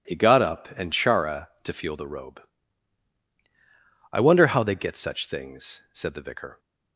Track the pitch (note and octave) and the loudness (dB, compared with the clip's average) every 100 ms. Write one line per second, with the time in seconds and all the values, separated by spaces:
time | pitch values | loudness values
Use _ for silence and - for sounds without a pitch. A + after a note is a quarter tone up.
0 | - F2 A2 C3 F2+ E2 - - F2+ - | -8 2 6 6 4 -4 -12 -10 -6 0
1 | B2 G#2+ D#2 C#2+ D2 _ - - D#2+ D2+ | 2 2 0 -6 -10 _ -12 -8 -8 -8
2 | C#2+ C#2+ C2 - _ _ _ _ _ _ | -10 -12 -14 -20 _ _ _ _ _ _
3 | _ _ _ _ _ _ _ _ _ _ | _ _ _ _ _ _ _ _ _ _
4 | _ - C3 F3 D3+ C3 G#2+ F#2+ E2+ - | _ 2 6 6 6 4 0 -2 -4 -6
5 | - - - D2 C2+ C2 - - _ - | -6 -8 -8 -8 -10 -12 -12 -12 _ -6
6 | E2 C#2+ C#2 C2 C#2 - _ _ _ | -6 -8 -14 -14 -16 -18 _ _ _